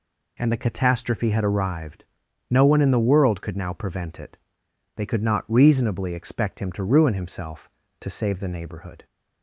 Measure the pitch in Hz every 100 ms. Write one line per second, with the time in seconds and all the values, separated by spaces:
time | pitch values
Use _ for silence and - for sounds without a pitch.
0 | _ _ _ - 120 113 120 - 131 123
1 | - 113 117 107 104 101 95 85 80 -
2 | _ _ _ _ _ 127 139 151 143 123
3 | 113 151 135 101 - 95 90 87 101 90
4 | 85 - 71 - _ _ _ _ _ -
5 | 104 107 113 107 - 113 147 135 120 92
6 | 92 85 - - 104 - 98 87 98 143
7 | 151 98 90 - 82 78 - _ _ _
8 | - - 107 95 95 87 82 78 85 -
9 | - _ _ _